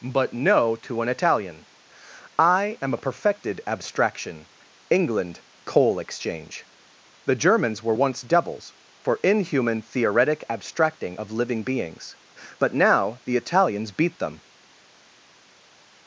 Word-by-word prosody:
But 130 +1 -1
no 120 -2 +3
to 115 0 -5
an 120 - -1
Italian 95 -9 0 0.7
I 190 +6 +4
am 135 - -2
a - - -4
perfected 170 - -2
abstraction, 80 -1 -3 0.4
England 85 -2 0 0.2
coal - - +3
exchange. 80 -1 -8 0.6
The - - +2
Germans 125 - +2
were 115 0 +1
once 130 +3 +1
devils 170 +7 0 0.3
for - - 0
inhuman 140 - +2
theoretic 125 +6 +1
abstracting 135 - -2
of 110 0 -9
living 120 -1 -2
beings. 130 -11 -5 0.4
But - - +1
now 120 +4 +4
the 125 - -1
Italians 120 - +1
beat 165 - 0
them. - - -6
125 Hz, 115 wpm, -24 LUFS, 110-160 Hz, 0.7 s, I